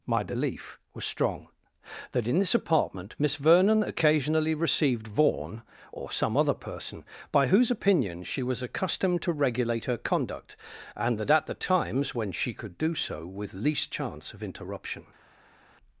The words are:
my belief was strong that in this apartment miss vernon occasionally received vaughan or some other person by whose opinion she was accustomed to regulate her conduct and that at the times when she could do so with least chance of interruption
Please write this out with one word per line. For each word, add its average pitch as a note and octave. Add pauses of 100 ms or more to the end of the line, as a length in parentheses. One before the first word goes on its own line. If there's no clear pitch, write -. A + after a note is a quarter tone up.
my A2
belief A2+ (160)
was G#2+
strong - (600)
that A2+
in C3
this G3
apartment G#2
miss C#3+
vernon F#3
occasionally D#3
received C#3
vaughan G#2 (300)
or -
some A2
other D3
person E2+ (260)
by C#3
whose G#3+
opinion A#2+
she -
was B2+
accustomed F3+
to E3+
regulate A#2+
her A#2+
conduct G#2+ (380)
and A2+
that G#2+
at D3+
the A#2+
times C3
when A2
she A#2
could F#2+
do D#3+
so E2
with G2
least C3+
chance G#2
of G2
interruption G2 (960)